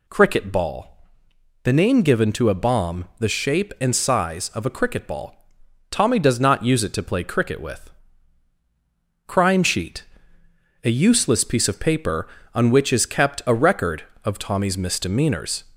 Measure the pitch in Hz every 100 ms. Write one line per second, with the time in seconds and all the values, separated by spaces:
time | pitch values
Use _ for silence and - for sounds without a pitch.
0 | _ - 202 110 95 98 82 65 - -
1 | - _ _ _ _ _ - 139 208 269
2 | 156 113 107 - 117 92 117 123 87 87
3 | 87 _ 107 - - 160 202 - 131 117
4 | - 120 85 82 - 113 110 - 240 123
5 | - 73 - - _ _ - _ _ -
6 | 214 247 143 120 135 135 120 127 98 -
7 | 90 92 87 - - - 78 - - -
8 | _ _ _ _ _ _ _ _ _ _
9 | _ _ - - 180 190 170 - 82 -
10 | - - - - _ _ _ _ 123 120
11 | 202 233 - 110 - 120 - - 160 160
12 | 87 80 - - - 117 117 135 135 117
13 | - - 143 - - 117 160 196 87 78
14 | - - 110 95 - 98 98 95 90 -
15 | 90 107 156 87 53 - -